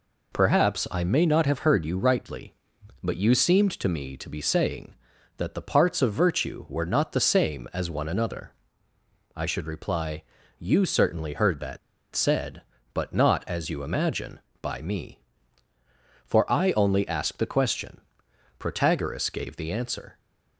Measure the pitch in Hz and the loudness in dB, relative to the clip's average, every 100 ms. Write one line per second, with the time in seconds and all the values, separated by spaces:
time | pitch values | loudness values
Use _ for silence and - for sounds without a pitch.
0 | _ _ _ - 98 180 104 - - 90 | _ _ _ 0 4 4 2 0 -4 -2
1 | 87 127 170 156 139 143 - 98 78 92 | 2 2 4 4 2 2 2 2 2 0
2 | 120 127 - 65 - _ _ _ - - | 2 0 -4 -12 -12 _ _ _ -20 -6
3 | 87 - 104 127 - 190 202 - 101 80 | -4 2 4 4 4 4 4 0 -2 -2
4 | 67 67 - 76 - 175 110 67 50 - | -4 -8 -8 -6 -2 0 0 -2 -12 -20
5 | _ _ _ - 87 - - 139 170 - | _ _ _ -6 -6 -6 0 4 4 2
6 | 120 104 175 - - 53 - 80 85 117 | 0 2 0 0 -6 -8 -6 -4 0 0
7 | 160 - - 196 151 65 58 90 87 82 | 0 0 2 2 0 -4 -6 -4 -4 -2
8 | 78 95 117 - - _ _ _ _ _ | -2 -2 -2 -4 -12 _ _ _ _ _
9 | _ _ _ 80 82 - 80 80 - 85 | _ _ _ -6 -4 -2 -4 -6 -2 -2
10 | 80 78 _ _ _ _ 85 170 190 - | -2 -6 _ _ _ _ 2 2 4 2
11 | - 82 78 71 107 73 69 - _ _ | 2 2 -6 0 0 0 -6 -10 _ _
12 | _ - - 147 - 69 _ _ _ - | _ -2 0 0 -2 -10 _ _ _ -4
13 | 76 95 135 85 - 85 80 73 71 110 | -2 2 2 2 -2 -6 -4 -4 -2 0
14 | 170 - 57 52 _ _ 69 - 80 101 | 0 -2 -8 -12 _ _ -6 -4 -4 -4
15 | 62 - _ _ _ _ _ _ _ _ | -4 -14 _ _ _ _ _ _ _ _
16 | _ _ _ 110 - 131 190 110 101 98 | _ _ _ 2 4 2 2 4 4 2
17 | - 78 - - - - 131 - - - | 0 -2 -4 -4 0 0 0 -2 -8 -14
18 | _ _ _ _ _ _ 85 - 143 165 | _ _ _ _ _ _ -6 0 2 2
19 | 76 60 - 71 69 - 80 104 131 - | -2 -4 -6 -4 -8 -6 -4 -4 -4 -8
20 | - - _ _ _ | -10 -20 _ _ _